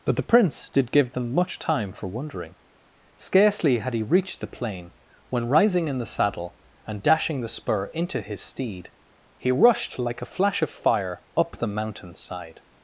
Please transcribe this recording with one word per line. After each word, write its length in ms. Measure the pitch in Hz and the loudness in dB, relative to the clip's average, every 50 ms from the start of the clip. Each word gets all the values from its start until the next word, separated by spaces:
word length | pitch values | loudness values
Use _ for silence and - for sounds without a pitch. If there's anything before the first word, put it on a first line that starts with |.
| _ | _
But 120 | - 123 | 0 0
the 80 | - - | 0 2
prince 440 | - - 247 220 156 - - - | 4 4 6 6 4 0 -2 -6
did 240 | - - 139 127 123 | 0 0 0 0 4
give 220 | - 147 135 123 - | 4 2 2 4 -2
them 180 | 135 123 117 | -4 -4 0
much 280 | 123 170 180 - - - | 0 0 0 -2 -4 -6
time 340 | - - 156 127 107 95 92 | -2 -2 0 0 -2 -4 -6
for 140 | - - | -8 -8
wondering; 480 | 92 92 120 147 151 - 92 82 82 87 _ _ _ _ _ _ _ _ _ _ _ _ | -6 -6 -6 -8 -6 -8 -8 -8 -8 -12 _ _ _ _ _ _ _ _ _ _ _ _
scarcely 640 | - - - - 190 208 214 196 - - 147 127 | -6 -6 2 4 6 6 6 4 2 2 2 2
had 160 | 113 101 127 120 | 2 0 -2 -2
he 80 | 113 | -2
reached 400 | 110 107 156 190 190 - - - | 0 2 2 2 2 0 -8 -8
the 60 | - | -8
plain, 460 | - - - 127 110 98 90 87 85 _ _ _ _ _ _ _ _ | -10 -8 -8 -6 -6 -6 -8 -10 -14 _ _ _ _ _ _ _ _
when 220 | 131 120 117 117 | -2 -2 0 4
rising 380 | 135 160 202 214 175 180 165 156 | 4 4 6 6 2 0 0 0
in 100 | 135 127 | -2 -2
the 80 | 117 | -2
saddle, 500 | - - - 110 101 - 87 87 87 - _ _ _ _ _ _ - | -2 0 0 0 0 0 -4 -8 -8 -10 _ _ _ _ _ _ -8
and 140 | 107 101 | -8 -2
dashing 400 | - 147 156 156 - - 151 135 | 2 2 2 2 2 -4 -2 -2
the 80 | 120 110 | -2 -2
spur 380 | - - - - 110 98 98 - | -4 -2 0 0 0 0 0 -4
into 340 | - 160 175 175 - 120 | -4 -4 -4 -2 -4 -6
his 200 | 98 - 104 95 | -4 -4 -6 -4
steed, 500 | - - - - 131 117 98 90 87 - _ _ _ _ _ _ _ _ _ | -4 -6 -4 -4 -6 -6 -6 -8 -10 -14 _ _ _ _ _ _ _ _ _
he 160 | _ - 127 | _ 0 0
rushed 460 | 127 135 196 240 214 - - - - - | 4 6 6 6 6 4 -4 -8 -6 -4
like 240 | 123 117 120 - | -4 -4 -4 -6
a 40 | - | -10
flash 360 | - - - 190 202 - - | -10 -2 0 0 0 2 0
of 80 | 156 - | -2 -2
fire 520 | - - - 131 117 107 95 92 90 - _ _ _ | -4 0 2 2 2 2 0 -4 -6 -8 _ _ _
up 220 | - 160 - - - | -2 0 0 -2 -4
the 100 | 120 107 | -4 -2
mountain 480 | 101 104 110 110 104 - - 90 85 | -2 -2 -4 -4 -6 -10 -12 -12 -8
side. 460 | - - - 92 90 87 80 82 - _ _ _ _ | -8 -6 -6 -6 -8 -8 -12 -14 -20 _ _ _ _